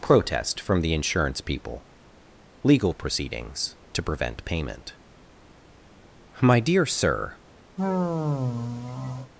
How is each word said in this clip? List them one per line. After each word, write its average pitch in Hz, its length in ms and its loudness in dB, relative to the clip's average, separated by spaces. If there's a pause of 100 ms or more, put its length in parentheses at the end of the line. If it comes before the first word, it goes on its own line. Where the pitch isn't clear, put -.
Protest - 580 2
from 92 220 0
the 80 140 2
insurance 73 460 -2
people? 58 440 -6 (760)
Legal 120 300 4
proceedings 58 840 -6 (160)
to - 80 -2
prevent 64 420 -4
payment? 76 520 -6 (1400)
My 123 180 8
dear 160 280 2
sir! 55 540 0 (2000)